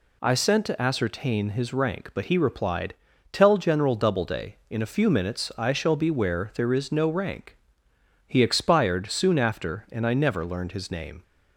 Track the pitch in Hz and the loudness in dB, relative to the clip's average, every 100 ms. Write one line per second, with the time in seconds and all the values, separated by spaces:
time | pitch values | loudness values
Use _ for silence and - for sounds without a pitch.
0 | _ _ 123 127 - 214 214 170 127 131 | _ _ 0 2 4 2 2 -2 -2 0
1 | 113 - 135 107 104 101 120 127 131 - | -2 -2 -2 0 0 -2 -4 -2 -2 -4
2 | - - - 180 135 - 98 85 92 - | -8 -8 0 2 2 0 -2 -2 -6 -10
3 | _ _ _ - 202 208 170 151 143 113 | _ _ _ 6 6 6 2 2 2 2
4 | 113 95 85 64 55 - _ 110 110 - | 0 0 -4 -6 -8 -16 _ -6 -4 0
5 | 220 123 90 120 - - 117 139 165 151 | 2 2 0 -4 -8 -4 -2 0 0 0
6 | 160 143 95 87 107 - 120 131 139 151 | 0 0 0 -2 -4 -4 0 0 0 -2
7 | 160 165 190 85 - _ _ _ _ _ | 0 -2 -6 -8 -14 _ _ _ _ _
8 | _ _ _ 131 117 - - 165 107 90 | _ _ _ 2 4 2 2 4 4 -2
9 | 98 - 185 160 117 - 85 85 - 113 | -4 -2 2 2 0 -2 -8 -8 -10 -4
10 | 117 127 147 87 85 90 87 98 92 85 | -2 0 0 -2 -4 -4 -6 -8 -8 -8
11 | 76 - _ _ _ | -8 -14 _ _ _